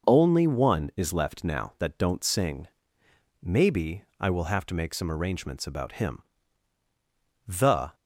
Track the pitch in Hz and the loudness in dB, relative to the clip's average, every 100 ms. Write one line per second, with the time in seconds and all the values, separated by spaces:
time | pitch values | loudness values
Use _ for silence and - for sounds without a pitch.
0 | - 131 170 170 165 123 131 85 73 - | 8 6 8 4 4 4 2 2 -2 -4
1 | 87 87 73 - 85 71 52 _ 82 - | -2 -2 -4 -4 -4 -4 -8 _ -6 0
2 | 90 90 - - 87 69 - _ _ _ | -2 0 -2 -2 -2 -4 -14 _ _ _
3 | _ _ _ _ 90 101 196 117 80 92 | _ _ _ _ -2 2 2 2 -4 -8
4 | _ _ 98 87 82 98 - 87 82 - | _ _ -2 -2 -2 -4 -2 -4 -4 -6
5 | 87 78 90 90 78 67 - 69 64 - | -6 -4 -4 -4 -8 -10 -10 -8 -10 -6
6 | 98 57 _ _ _ _ _ _ _ _ | -6 -6 _ _ _ _ _ _ _ _
7 | _ _ _ _ - 90 135 82 69 _ | _ _ _ _ -10 0 2 2 -4 _